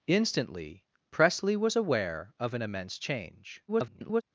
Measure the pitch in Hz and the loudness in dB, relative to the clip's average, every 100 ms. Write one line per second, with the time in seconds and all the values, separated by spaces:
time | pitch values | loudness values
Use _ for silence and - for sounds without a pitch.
0 | - 196 226 - 101 82 78 95 _ _ | 4 2 4 0 -4 -6 -10 -12 _ _
1 | _ - 165 - 196 208 220 233 196 117 | _ 6 6 6 0 0 2 0 2 2
2 | 92 80 90 _ 120 120 110 98 92 - | 0 -4 -10 _ -4 -4 -4 -6 -8 -10
3 | - 131 85 - - - - 220 - - | -6 -6 -6 -16 -20 -20 -4 -2 -2 -8
4 | - 220 - | -4 -4 -2